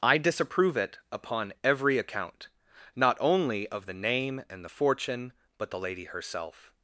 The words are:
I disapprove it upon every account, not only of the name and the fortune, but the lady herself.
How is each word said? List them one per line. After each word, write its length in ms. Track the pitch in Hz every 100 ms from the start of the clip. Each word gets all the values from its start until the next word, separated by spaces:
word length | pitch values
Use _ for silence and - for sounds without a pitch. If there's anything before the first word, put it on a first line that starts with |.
I 140 | 120 151
disapprove 600 | 165 - 139 - 185 131
it 200 | 98 - _
upon 420 | 107 - 113 101 -
every 360 | 131 139 139 131
account, 480 | - 104 90 _ - _ _ - -
not 220 | - 127 -
only 480 | 143 190 147 104 104
of 180 | 104
the 80 | 95
name 500 | 92 110 127 135 135 -
and 160 | 95
the 40 | 85
fortune, 680 | - 143 131 - 123 127 _ _ _
but 120 | 107
the 80 | 95
lady 260 | 92 92 87
herself. 680 | 90 - 87 82 - - _